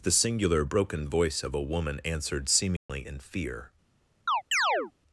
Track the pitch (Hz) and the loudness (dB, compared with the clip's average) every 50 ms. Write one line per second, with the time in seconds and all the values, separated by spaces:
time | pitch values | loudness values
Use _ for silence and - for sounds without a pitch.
0 | - 92 - - - 117 117 113 101 87 82 78 73 71 - 104 101 - - 78 | 2 4 4 4 4 2 2 2 2 4 4 4 2 2 2 0 0 0 -2 -6
1 | 76 71 76 82 87 78 - - - 67 67 71 71 69 80 85 82 73 69 69 | -4 0 2 2 2 2 0 -4 -6 -4 -4 -2 -2 0 -2 -2 0 -2 -4 -4
2 | - 82 82 80 73 - - 73 71 - - - 104 95 90 - _ - 69 69 | -4 -4 -2 -2 -2 -4 -4 -2 0 2 2 2 4 2 -2 -2 _ -8 -10 -10
3 | 60 - 73 67 - - - 95 80 62 62 57 - - _ _ _ _ _ _ | -8 -10 -12 -12 -12 -8 -6 -6 -6 -6 -8 -10 -14 -18 _ _ _ _ _ _
4 | _ _ _ _ _ - - 855 - _ - - - - 855 605 - 320 _ _ | _ _ _ _ _ -2 -2 -2 -2 _ -2 0 2 2 2 0 -2 -4 _ _
5 | _ _ | _ _